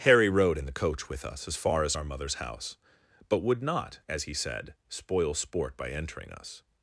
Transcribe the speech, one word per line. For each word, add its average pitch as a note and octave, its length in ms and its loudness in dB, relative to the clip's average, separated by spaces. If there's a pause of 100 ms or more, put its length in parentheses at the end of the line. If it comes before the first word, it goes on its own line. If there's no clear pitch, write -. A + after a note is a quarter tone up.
Harry A#2 280 8
rode F#2+ 280 4
in C#2 80 -6
the C2+ 60 -8
coach - 380 -2
with - 140 -8
us - 240 -10
as E2+ 80 -6
far D#2 280 2
as D2 120 0
our D2+ 120 -4
mother's C#2 300 -6
house; - 420 -10 (500)
but F#2 160 2
would A#2+ 180 2
not, D3 460 -4
as D#2 160 -4
he - 100 -8
said, - 400 -6 (140)
spoil E2+ 480 0
sport C#2+ 420 -4
by B1+ 120 -6
entering D2 420 -8
us. - 320 -16 (200)